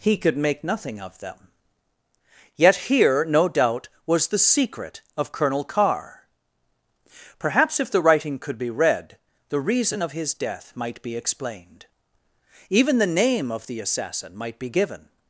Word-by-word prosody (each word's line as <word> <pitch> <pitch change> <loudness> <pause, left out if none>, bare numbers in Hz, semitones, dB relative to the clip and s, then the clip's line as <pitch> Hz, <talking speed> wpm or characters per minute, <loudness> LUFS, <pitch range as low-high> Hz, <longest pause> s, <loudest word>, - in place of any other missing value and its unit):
He 215 0 +2
could 165 -5 0
make 145 0 -1
nothing 190 - -5
of 95 -3 -14
them. - - -14 1.1
Yet 180 +4 +5
here, 245 - +4
no 160 +2 +3
doubt, 125 -6 0 0.2
was 165 -1 +2
the 210 - -1
secret 275 0 +3
of 150 - -4
Colonel 140 -1 -1
Carr! 205 +7 -1 1.2
Perhaps 310 -1 +2
if 270 - -3
the - - +2
writing 155 -4 +3
could 140 -2 -8
be 120 0 -5
read, 115 - 0 0.3
the 145 - -1
reason 215 - 0
of 165 -4 -4
his 160 -2 -3
death - - -8
might 120 -1 -8
be 120 -1 -8
explained, 115 -7 -6 0.8
even 255 +7 +4
the 210 - +4
name 195 - +1
of 115 0 -8
the 120 -3 -8
assassin 90 - -4
might 115 +1 -9
be 130 - -8
given. 190 +11 -3
150 Hz, 155 wpm, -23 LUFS, 125-205 Hz, 1.2 s, Yet